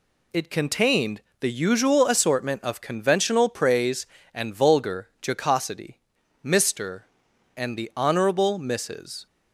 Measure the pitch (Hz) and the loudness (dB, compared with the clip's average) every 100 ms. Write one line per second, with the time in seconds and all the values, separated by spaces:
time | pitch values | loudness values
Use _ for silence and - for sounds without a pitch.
0 | _ _ _ 170 160 165 147 - 240 254 | _ _ _ -6 -4 -4 -2 0 2 2
1 | 110 104 _ _ 127 120 170 233 269 285 | 0 -6 _ _ -4 -2 0 2 4 4
2 | 247 240 170 135 135 139 123 113 - 113 | 4 2 2 0 -2 -6 -6 -8 -10 -2
3 | 117 175 - 226 233 - 135 123 123 131 | 2 2 2 2 0 2 2 4 2 -4
4 | - - _ - 113 101 143 151 113 92 | -10 -20 _ -8 -8 2 4 4 2 -8
5 | 98 _ - 127 151 131 - 98 104 _ | -12 _ -6 -4 0 0 -2 -10 -14 _
6 | _ _ _ _ 127 190 196 - 98 92 | _ _ _ _ 0 2 2 -2 -10 -10
7 | _ _ _ _ _ - 123 113 113 - | _ _ _ _ _ -8 -8 -6 -8 -2
8 | 139 170 196 185 196 202 131 120 - - | 0 2 2 2 0 0 -4 -4 -4 -12
9 | - - - _ _ | -14 -16 -18 _ _